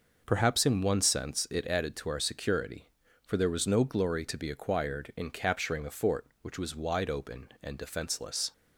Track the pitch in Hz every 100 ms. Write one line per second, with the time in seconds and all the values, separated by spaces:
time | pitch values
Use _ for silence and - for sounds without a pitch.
0 | _ _ - 104 117 123 143 101 98 98
1 | - - 69 - - 85 - 87 80 -
2 | 80 73 - - - 90 60 58 - _
3 | _ _ _ 95 92 85 - 104 131 104
4 | 92 82 80 78 76 73 - 92 73 69
5 | 71 - 85 - 95 90 - 78 73 -
6 | 110 76 - _ 92 - 85 80 80 87
7 | 92 71 - 65 67 - - 69 71 82
8 | 82 - - - - _ _